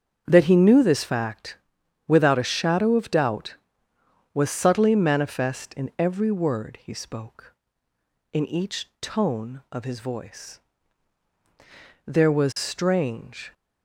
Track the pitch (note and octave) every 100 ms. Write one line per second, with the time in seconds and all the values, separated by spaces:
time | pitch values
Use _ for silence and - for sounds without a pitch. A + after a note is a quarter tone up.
0 | _ _ - F3 D#3 F3+ F#3+ C4 A3+ C#3+
1 | - A#2+ A2+ - - - _ _ _ _
2 | - D#3 D3 C3 A#2+ - E3+ F3 A3 A#3
3 | - E3 C3 G#2 - - _ _ _ _
4 | _ _ _ C#3+ C#3+ - F3+ F3+ A3 A3
5 | E3 D3 C#3+ - C3 C3+ - - C3 -
6 | F3 F#3 A3 G3 E3 A2+ - - - G#2+
7 | - A2+ A2 - - _ _ _ _ _
8 | _ _ _ D#3 D3+ E3 G3 - - _
9 | - - G3 A2+ A2+ C3+ _ B2+ B2+ B2
10 | B2 A#2 - - - - _ _ _ _
11 | _ _ _ _ _ _ - - - _
12 | - C#3+ D#3+ D3 C#3 - - - F3+ F#3
13 | C3+ A2+ - - - _ _ _